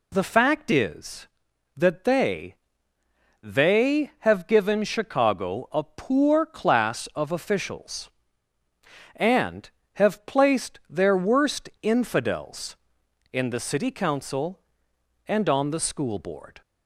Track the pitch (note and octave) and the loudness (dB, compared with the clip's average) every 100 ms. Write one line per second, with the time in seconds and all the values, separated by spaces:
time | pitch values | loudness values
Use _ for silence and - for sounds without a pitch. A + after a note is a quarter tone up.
0 | _ F#3 F3+ A3+ B3+ D4+ - D3+ G2 D2 | _ -4 2 2 4 0 0 0 0 -6
1 | - - - _ _ _ _ - F3+ - | -16 -18 -20 _ _ _ _ 0 0 0
2 | - C4 D3+ E2+ F2+ _ _ _ _ _ | 0 2 0 -2 -10 _ _ _ _ _
3 | _ _ _ _ G#2+ G#2 D#3+ G#3 C4 D4 | _ _ _ _ -4 2 4 4 2 0
4 | C#4+ _ A3 G3+ - A3 G3 G#3+ G#3 - | -4 _ 0 0 2 2 2 -2 -2 -4
5 | - C#3+ A2+ F#2 F#2 G#2 - D3+ D3 - | -4 0 2 0 -4 -6 -4 -6 -6 -16
6 | - C4 C#4+ D#4 D#4 - F3+ B2 A2 - | -2 2 4 2 0 -2 2 4 2 -4
7 | - - D3 E3+ - G3+ - F#2+ - - | -10 -6 -4 -6 -2 -4 -4 -12 -12 -14
8 | - _ _ _ _ _ _ _ _ - | -14 _ _ _ _ _ _ _ _ -20
9 | - - G#3 B3 G2+ E2+ - _ _ - | -20 -2 2 2 0 -8 -16 _ _ 2
10 | G3+ - - C4+ C#4 C4+ - - _ D3+ | 2 2 -2 4 4 4 -4 -18 _ 0
11 | G3 F#3+ F#3 C4 D4 - - _ G#3 A#3 | 2 2 2 2 2 -4 -14 _ 0 0
12 | A3+ D#3+ A2 E2 C#2+ - - - _ _ | 0 -2 0 -4 -8 -14 -14 -16 _ _
13 | _ _ _ B2+ B2+ A#2 - C#3+ B3+ - | _ _ _ -4 -4 -4 -4 -4 -4 -4
14 | F3+ C#3+ - C#3 D#3+ G3 _ _ _ _ | -4 -4 -6 -6 -6 -10 _ _ _ _
15 | _ _ - D#3 F3 C#3 C#3+ D#3+ - - | _ _ -4 -2 2 2 0 -4 -6 -4
16 | C3 G2 F2+ D2 - - _ _ | -4 -4 -8 -14 -16 -20 _ _